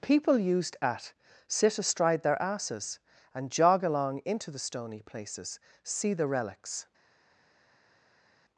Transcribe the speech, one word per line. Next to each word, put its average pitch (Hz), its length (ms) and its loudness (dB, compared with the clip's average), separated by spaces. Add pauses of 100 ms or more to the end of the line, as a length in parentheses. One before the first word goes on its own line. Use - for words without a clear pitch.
People 294 360 4
used 180 440 0
at 120 320 -2 (340)
sit - 320 2
astride 165 440 2
their 147 180 2
asses 180 580 -6 (360)
and 131 160 -8
jog 175 320 6
along 139 440 -2
into 208 240 -4
the 139 80 -12
stony 113 440 -10
places - 580 -12 (240)
see 208 300 -2
the 160 120 0
relics. 120 640 -4 (1700)